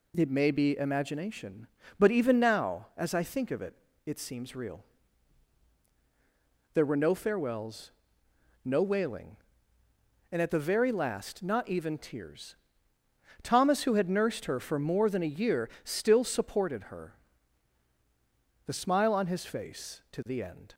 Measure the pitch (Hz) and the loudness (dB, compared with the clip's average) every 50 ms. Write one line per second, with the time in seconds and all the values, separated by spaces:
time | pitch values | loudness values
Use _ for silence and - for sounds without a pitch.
0 | _ _ - 170 160 135 131 139 143 151 143 147 143 143 143 - 143 139 139 139 | _ _ 0 0 0 2 2 2 2 4 4 4 2 2 2 0 -2 -2 0 -2
1 | 143 - 151 147 175 220 - - - 101 92 110 113 _ _ _ - - - - | -2 -4 -6 -6 -6 -8 -8 -10 -14 -14 -14 -16 -18 _ _ _ -20 -20 2 6
2 | 202 202 233 240 226 262 254 240 240 233 220 190 123 95 90 87 110 - _ - | 6 6 8 6 6 6 6 6 6 4 4 2 0 -2 -4 -6 -10 -14 _ -4
3 | 170 165 - 170 175 - - 269 254 - 139 104 113 82 - _ _ _ _ _ | -4 -2 0 -2 -2 -2 -4 -4 -4 -4 -6 -6 -6 -10 -12 _ _ _ _ _
4 | _ 151 147 - - - 131 120 123 - - 131 123 101 82 107 - _ _ _ | _ -8 -8 -8 -8 -10 -8 -10 -10 -10 -10 -8 -8 -8 -8 -12 -16 _ _ _
5 | _ _ _ _ _ _ _ _ _ _ _ _ _ _ _ _ _ _ _ _ | _ _ _ _ _ _ _ _ _ _ _ _ _ _ _ _ _ _ _ _
6 | _ _ _ _ _ _ _ _ _ _ _ _ _ _ _ 165 151 139 147 143 | _ _ _ _ _ _ _ _ _ _ _ _ _ _ _ 2 2 4 2 2
7 | 151 160 185 185 - 220 214 190 151 123 117 107 110 113 110 - - - _ _ | 2 2 2 0 -2 -4 -2 -2 -4 -4 -4 -6 -8 -10 -12 -14 -18 -20 _ _
8 | _ _ _ _ _ _ _ _ _ _ _ _ _ 127 131 147 190 196 202 196 | _ _ _ _ _ _ _ _ _ _ _ _ _ 0 2 2 2 2 0 -2
9 | 185 139 104 85 85 82 - _ _ _ _ _ _ _ _ _ _ _ _ _ | -2 -4 -6 -10 -14 -16 -20 _ _ _ _ _ _ _ _ _ _ _ _ _
10 | _ _ _ _ _ _ - 170 170 165 - 160 143 151 196 220 247 254 233 185 | _ _ _ _ _ _ -2 -2 -2 0 0 -2 0 2 2 2 2 2 2 0
11 | 151 127 104 98 - - - - 185 175 208 240 - - 180 180 156 160 156 151 | -2 -2 -2 -6 -10 -12 -12 -8 -4 -2 -2 -2 -2 -2 -4 -2 -2 -2 -6 -6
12 | - - - 120 90 76 73 - - - - _ _ _ _ _ _ _ _ _ | -8 -12 -10 -10 -10 -12 -14 -16 -18 -18 -20 _ _ _ _ _ _ _ _ _
13 | _ _ _ _ _ - - - - - 233 247 269 285 196 - - 269 220 208 | _ _ _ _ _ -20 -20 -16 -2 4 6 6 6 6 4 2 2 2 2 2
14 | 196 170 190 202 220 233 226 - - - 135 127 - - 160 143 147 156 175 196 | 2 2 2 2 2 0 0 -4 -4 -4 -4 -4 -2 -2 -2 -2 0 0 2 2
15 | 220 214 185 190 170 151 139 160 226 240 170 123 113 - - - _ - - - | 2 2 2 0 -2 -2 -2 0 0 2 2 2 0 -4 -8 -18 _ -8 -8 -2
16 | - 220 214 240 247 - - - 214 - - 208 196 165 135 104 95 - - 85 | 6 6 6 6 6 2 -2 -2 -2 0 0 -2 0 0 -4 -8 -8 -12 -14 -14
17 | 80 - - _ _ _ _ _ _ _ _ _ _ _ _ _ _ _ _ _ | -14 -16 -18 _ _ _ _ _ _ _ _ _ _ _ _ _ _ _ _ _
18 | _ _ _ _ _ _ _ _ _ _ _ _ _ - 139 - - 190 180 196 | _ _ _ _ _ _ _ _ _ _ _ _ _ -10 -8 -6 -2 0 2 4
19 | 214 226 214 196 196 170 180 175 - - - 120 101 - - - - - - - | 4 4 2 2 0 -2 -4 -4 -6 -8 -8 -8 -8 -8 -12 -14 -14 -14 -16 -18
20 | _ _ - - 117 107 131 123 98 87 87 87 95 101 - | _ _ -10 -10 -6 -4 -4 -4 -4 -6 -10 -18 -20 -20 -20